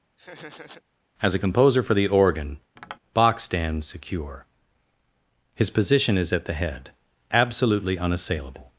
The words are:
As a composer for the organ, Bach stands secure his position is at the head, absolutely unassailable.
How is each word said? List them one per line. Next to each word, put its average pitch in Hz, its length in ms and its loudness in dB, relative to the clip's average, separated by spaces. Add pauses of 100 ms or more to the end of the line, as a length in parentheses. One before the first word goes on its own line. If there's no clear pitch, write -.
(1200)
As 98 100 2
a 92 60 -2
composer 123 440 4
for 110 120 -2
the 101 140 2
organ, 80 500 2 (540)
Bach 113 260 4
stands 80 480 -4
secure 73 600 -10 (1080)
his 110 140 0
position 113 480 2
is 90 160 0
at 85 140 -2
the 82 80 -6
head, 76 360 -8 (420)
absolutely 107 680 2
unassailable. 85 720 -4 (100)